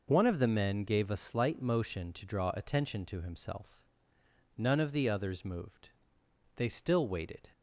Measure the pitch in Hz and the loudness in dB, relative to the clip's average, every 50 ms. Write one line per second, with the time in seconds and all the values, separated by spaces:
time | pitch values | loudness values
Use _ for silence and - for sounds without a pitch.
0 | _ - 135 170 214 247 202 143 127 113 110 107 101 98 98 104 101 - 107 104 | _ 4 4 6 6 4 4 4 4 4 4 4 2 2 0 0 0 2 2 2
1 | 104 95 104 95 - - - 117 120 123 - - 127 120 117 117 110 - - 98 | 2 2 -2 -4 -4 -4 0 2 2 2 0 -2 -2 0 2 2 0 -2 -4 -6
2 | 87 90 87 - - 95 107 98 92 92 - 101 - - - 143 147 - - 104 | -6 -6 -8 -10 -8 -4 -2 0 0 0 -2 -4 -6 0 0 0 0 0 -4 -6
3 | 90 - - 90 82 85 85 - - - 92 - - - - - _ _ _ _ | -6 -6 -6 -6 -6 -6 -8 -8 -8 -8 -8 -10 -12 -16 -20 -20 _ _ _ _
4 | _ _ _ _ _ _ _ _ _ _ _ - 110 123 139 151 156 147 143 147 | _ _ _ _ _ _ _ _ _ _ _ -2 2 2 4 4 2 0 0 0
5 | 135 117 104 98 101 95 92 - - 95 90 87 87 - _ _ - - _ _ | 2 2 2 0 0 -2 -4 -4 -6 -6 -6 -6 -8 -10 _ _ -20 -20 _ _
6 | _ _ _ _ _ _ _ _ _ _ _ - 123 113 - - _ - 175 180 | _ _ _ _ _ _ _ _ _ _ _ -4 -2 -2 -2 -4 _ 2 2 2
7 | 147 104 92 85 80 - 85 - - - _ _ | 2 0 -2 -4 -4 -6 -10 -16 -18 -20 _ _